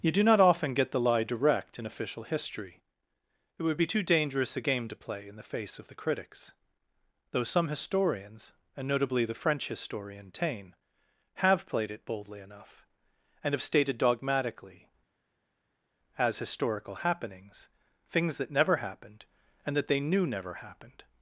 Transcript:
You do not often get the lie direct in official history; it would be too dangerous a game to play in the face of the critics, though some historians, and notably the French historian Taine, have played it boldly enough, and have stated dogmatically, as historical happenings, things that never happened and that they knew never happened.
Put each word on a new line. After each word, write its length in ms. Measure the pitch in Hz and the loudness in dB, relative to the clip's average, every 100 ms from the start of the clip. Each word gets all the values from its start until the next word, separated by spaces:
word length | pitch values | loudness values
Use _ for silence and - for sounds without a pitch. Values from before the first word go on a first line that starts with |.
You 100 | 165 | 2
do 120 | 165 | 4
not 160 | 214 214 | 6 8
often 340 | 185 175 143 | 8 6 2
get 180 | 127 127 | 2 2
the 80 | 131 | 2
lie 240 | 120 117 | 4 4
direct 540 | 113 117 147 110 - - | 2 2 2 2 -2 -10
in 80 | |
official 380 | 113 - 110 - | -10 -6 -8 -8
history; 580 | 110 156 - - 95 - _ _ _ _ _ _ _ - | -4 -4 -4 -8 -12 -16 _ _ _ _ _ _ _ -4
it 40 | |
would 140 | 165 156 | -2 2
be 80 | |
too 160 | 165 214 | 2 0
dangerous 560 | 180 165 151 135 127 131 | 2 2 2 0 -2 -2
a 40 | |
game 260 | 131 127 117 | -2 -2 -4
to 80 | |
play 320 | 110 - 101 101 | -10 -8 -8 -10
in 80 | |
the 140 | 107 - | -16 -8
face 280 | 123 101 - | -6 -6 -8
of 120 | - | -12
the 60 | |
critics, 580 | - - 117 85 - - _ _ _ _ _ _ _ _ | -6 -4 -4 -6 -16 -18 _ _ _ _ _ _ _ _
though 140 | - | -2
some 240 | 117 175 160 | 2 2 2
historians, 840 | 147 - 190 190 104 101 110 - _ _ | -2 0 2 2 0 -8 -14 -16 _ _
and 120 | - 135 | -8 -2
notably 380 | 139 131 127 | 0 2 2
the 100 | 113 | 0
French 320 | 117 160 147 - | 0 0 0 -4
historian 640 | 113 - 110 101 101 98 | -6 -6 -6 -8 -12 -12
Taine, 420 | - 170 110 92 _ _ _ _ _ _ | -4 -4 -4 -12 _ _ _ _ _ _
have 320 | - 190 190 - | 4 6 6 2
played 240 | 123 107 | 0 0
it 160 | 107 - | -4 -6
boldly 320 | 110 101 101 | -6 -6 -14
enough, 440 | 98 104 - - _ _ _ _ _ _ | -14 -18 -20 -20 _ _ _ _ _ _
and 100 | 147 | -2
have 80 | 139 | 0
stated 380 | - 156 147 117 | 4 4 4 2
dogmatically, 880 | 127 120 135 135 123 - 95 92 _ _ _ _ _ _ _ _ _ _ _ _ _ - | 2 2 0 0 0 -6 -18 -20 _ _ _ _ _ _ _ _ _ _ _ _ _ -2
as 220 | 123 107 | 0 0
historical 560 | 113 - 127 104 - 98 | -4 -2 -2 -2 -8 -4
happenings, 720 | 175 170 110 92 98 - - _ _ _ _ | -2 -2 -6 -12 -18 -18 -20 _ _ _ _
things 280 | 165 170 139 | -2 0 -2
that 120 | 135 | 0
never 280 | 139 151 160 | 2 4 2
happened 460 | 98 98 107 107 - _ _ _ | -2 -10 -18 -20 -20 _ _ _
and 120 | - 143 | -2 -2
that 100 | 139 | 0
they 140 | 139 | 0
knew 260 | 143 196 170 | 2 2 2
never 280 | 101 90 | -2 -6
happened. 500 | 87 - 92 123 - - _ | -10 -14 -18 -20 -20 -20 _